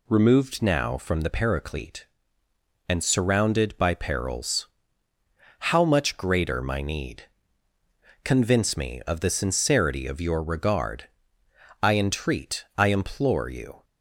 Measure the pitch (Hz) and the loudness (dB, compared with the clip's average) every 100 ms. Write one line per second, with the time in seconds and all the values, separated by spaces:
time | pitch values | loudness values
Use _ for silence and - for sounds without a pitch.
0 | _ 110 110 131 135 - 110 78 60 65 | _ 4 6 6 2 -2 0 2 0 -6
1 | - 80 78 - 113 82 - 76 - - | -2 -2 0 0 0 0 -4 -10 -10 -16
2 | - _ _ _ _ _ _ _ - 90 | -20 _ _ _ _ _ _ _ -2 -2
3 | - - 92 98 110 110 107 - 90 87 | 0 0 2 2 2 2 0 2 0 0
4 | - 67 64 60 - - - _ _ _ | -4 -4 -4 -6 -4 -6 -6 _ _ _
5 | _ _ _ _ - _ - 170 170 143 | _ _ _ _ -20 _ 0 2 4 2
6 | - - 92 90 85 64 65 69 71 78 | 0 -4 0 0 0 -4 -4 -4 -4 -6
7 | 65 - - _ _ _ _ _ _ _ | -8 -14 -20 _ _ _ _ _ _ _
8 | _ _ - 131 117 123 104 - 64 62 | _ _ 0 2 4 2 2 -4 -6 -8
9 | - 82 92 - 98 - - 139 78 67 | -6 -2 -2 0 -2 0 2 2 2 -2
10 | 65 71 85 80 78 80 104 98 55 55 | -6 -4 -2 -2 -2 -2 0 0 -4 -8
11 | - _ _ _ _ _ - - 104 107 | -16 _ _ _ _ _ -20 -2 2 2
12 | 101 - - 117 - - - - 101 101 | 0 -2 -2 -4 -4 -12 -8 0 2 2
13 | 95 - 139 85 62 64 55 - _ _ | -2 -2 0 0 -4 -8 -12 -16 _ _